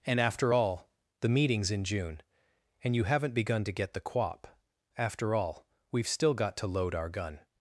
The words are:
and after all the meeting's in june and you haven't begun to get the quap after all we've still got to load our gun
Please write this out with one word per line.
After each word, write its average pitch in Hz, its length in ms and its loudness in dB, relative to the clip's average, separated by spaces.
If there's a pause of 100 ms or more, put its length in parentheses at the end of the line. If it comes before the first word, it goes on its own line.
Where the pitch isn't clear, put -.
and 123 140 2
after 120 340 2
all 104 380 2 (300)
the 117 100 2
meeting's 120 420 2
in 101 120 0
june 90 380 -4 (640)
and 123 120 2
you 117 80 4
haven't 143 300 0
begun 113 320 0
to 101 60 -4
get 98 220 -4
the 95 60 -6
quap - 480 -4 (500)
after 113 380 -2
all 90 300 -2 (260)
we've 120 160 0
still 151 280 2
got 107 220 -2
to 107 100 -6
load 90 280 -2
our 82 140 -4
gun 82 320 -8 (200)